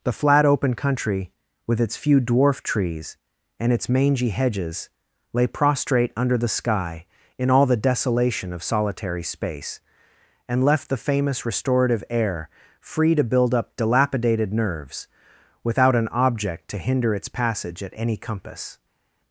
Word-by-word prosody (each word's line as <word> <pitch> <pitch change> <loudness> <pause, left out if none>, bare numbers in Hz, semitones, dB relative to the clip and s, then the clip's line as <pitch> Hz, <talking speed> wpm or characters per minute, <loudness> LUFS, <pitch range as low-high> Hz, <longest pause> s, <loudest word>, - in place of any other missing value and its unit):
The 125 +4 -2
flat 145 +1 +7
open 140 -2 +3
country, 110 -9 -2 0.4
with 115 0 0
its 115 -2 0
few 145 -1 +4
dwarf 130 +3 +2
trees 85 -7 -3 0.4
and 120 +2 +1
its 120 - 0
mangy 130 -1 +2
hedges, 100 -8 -3 0.4
lay 120 +1 +2
prostrate 130 -3 +1
under 125 0 +1
the 120 - 0
sky 90 -8 -2 0.3
in 130 0 0
all 135 +2 +6
the 125 -1 +3
desolation 120 -4 0
of 90 -1 -8
solitary 100 -3 -2
space, 85 - -6 0.7
and 125 +2 +1
left 145 0 +2
the 135 -3 -3
famous 140 -3 0
restorative 125 -2 +1
air 105 -9 -2 0.3
free 160 +1 +1
to 150 -2 +3
build 125 +1 +2
up 120 -2 -1
dilapidated 115 -3 +2
nerves, 95 -11 -4 0.6
without 130 +2 +4
an 115 -1 +1
object 110 -9 -1
to 105 - -6
hinder 125 +1 0
its 100 - -5
passage 105 -7 -3
at 95 - -9
any 115 0 -2
compass. 110 -4 -9
120 Hz, 145 wpm, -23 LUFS, 105-130 Hz, 0.7 s, flat